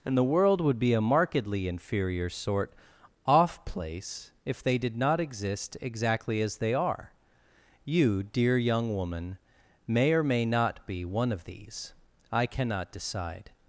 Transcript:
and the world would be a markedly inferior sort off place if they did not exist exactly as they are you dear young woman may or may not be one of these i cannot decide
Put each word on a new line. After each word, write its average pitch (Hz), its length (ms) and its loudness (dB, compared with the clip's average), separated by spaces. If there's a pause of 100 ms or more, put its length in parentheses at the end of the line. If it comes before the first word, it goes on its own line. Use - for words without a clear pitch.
and 131 120 2
the 127 60 4
world 180 380 4
would 139 180 2
be 120 140 4
a 113 80 4
markedly 107 640 2
inferior 90 640 -2
sort 101 440 -2 (520)
off 160 400 4
place - 640 -8 (140)
if - 180 -6
they 127 140 2
did 117 180 -2
not 143 240 0
exist 104 640 -6
exactly 113 600 -2
as 107 160 -2
they 113 160 0
are 147 380 -2 (720)
you 127 400 2
dear 123 340 2
young 117 360 0
woman 87 440 -4 (480)
may 123 280 2
or 160 100 2
may 120 220 2
not 117 400 0
be 90 180 -6
one 113 280 -2
of 87 160 -6
these - 480 -14 (380)
i 120 160 0
cannot 110 440 -4
decide 90 600 -8 (180)